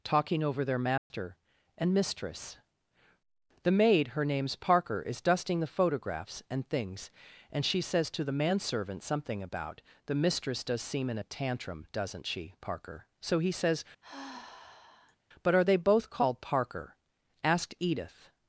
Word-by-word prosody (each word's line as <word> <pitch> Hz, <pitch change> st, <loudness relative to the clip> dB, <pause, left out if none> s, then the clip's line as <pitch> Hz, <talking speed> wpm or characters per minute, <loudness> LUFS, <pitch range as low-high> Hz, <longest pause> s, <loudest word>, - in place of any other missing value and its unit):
talking 150 Hz, +1 st, +2 dB
over 140 Hz, -1 st, 0 dB
their 130 Hz, -2 st, 0 dB
master 125 Hz, -8 st, -2 dB, 0.4 s
and 175 Hz, +3 st, +2 dB
mistress. 195 Hz, -1 st, -1 dB, 1.1 s
The 175 Hz, -, +4 dB
maid 195 Hz, -, +6 dB
her 150 Hz, +4 st, -1 dB
name's 135 Hz, -2 st, 0 dB
Parker 180 Hz, -1 st, +3 dB
is 120 Hz, -, -6 dB
dusting 175 Hz, 0 st, +3 dB
the 160 Hz, -, 0 dB
photographs 155 Hz, -, -1 dB
and 130 Hz, 0 st, -4 dB
things, 100 Hz, -10 st, -4 dB, 0.4 s
and 145 Hz, -, -1 dB
she 185 Hz, +5 st, +3 dB
says 170 Hz, -3 st, +1 dB
to 160 Hz, -, -2 dB
the 140 Hz, -, -3 dB
manservant 135 Hz, -, -1 dB
something 145 Hz, -9 st, -3 dB
about 90 Hz, -, -8 dB, 0.3 s
"The 145 Hz, -, -1 dB
mistress 145 Hz, -5 st, +1 dB
does 120 Hz, -2 st, -2 dB
seem 130 Hz, -1 st, -3 dB
in 115 Hz, -3 st, -3 dB
a 105 Hz, -, -5 dB
tantrum, 120 Hz, -, -6 dB
doesn't -, -, -5 dB
she, -, -, -5 dB
Parker?" -, -, -9 dB
So 175 Hz, -, +1 dB
he 180 Hz, +3 st, +2 dB
says' 165 Hz, -3 st, +1 dB, 1.6 s
'But 175 Hz, 0 st, +4 dB
are 185 Hz, -1 st, +7 dB
they 195 Hz, 0 st, +7 dB
both 205 Hz, +5 st, +4 dB
called 125 Hz, -1 st, +1 dB
Parker?' 130 Hz, -4 st, -2 dB, 0.5 s
asked 165 Hz, +3 st, +2 dB
Edith. 175 Hz, -3 st, -3 dB
150 Hz, 150 wpm, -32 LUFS, 130-175 Hz, 1.6 s, are